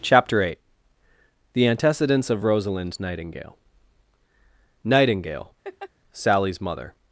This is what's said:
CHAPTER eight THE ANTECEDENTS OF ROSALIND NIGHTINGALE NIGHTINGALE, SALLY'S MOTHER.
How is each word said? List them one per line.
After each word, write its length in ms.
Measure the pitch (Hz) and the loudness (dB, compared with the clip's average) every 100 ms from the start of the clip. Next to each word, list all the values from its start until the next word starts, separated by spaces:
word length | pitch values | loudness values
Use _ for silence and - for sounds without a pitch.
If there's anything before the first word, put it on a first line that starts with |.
CHAPTER 380 | - 131 - 110 | 6 4 4 0
eight 160 | 90 80 _ _ _ _ _ _ _ _ _ | 0 -6 _ _ _ _ _ _ _ _ _
THE 140 | 123 123 | 0 2
ANTECEDENTS 640 | 117 151 151 147 135 131 | 4 2 2 2 2 0
OF 120 | 110 | 0
ROSALIND 560 | 107 107 98 92 90 - | 2 0 0 -4 -6 -8
NIGHTINGALE 580 | 92 87 82 - - _ _ _ _ _ _ _ _ _ _ _ _ _ | -8 -8 -10 -14 -16 _ _ _ _ _ _ _ _ _ _ _ _ _
NIGHTINGALE, 720 | 110 135 131 98 87 69 - _ 403 _ 392 _ _ | 0 2 4 0 -4 -10 -12 _ -18 _ -20 _ _
SALLY'S 480 | - - 196 95 87 | -4 0 2 0 -4
MOTHER. 360 | 92 80 65 _ _ | -8 -8 -12 _ _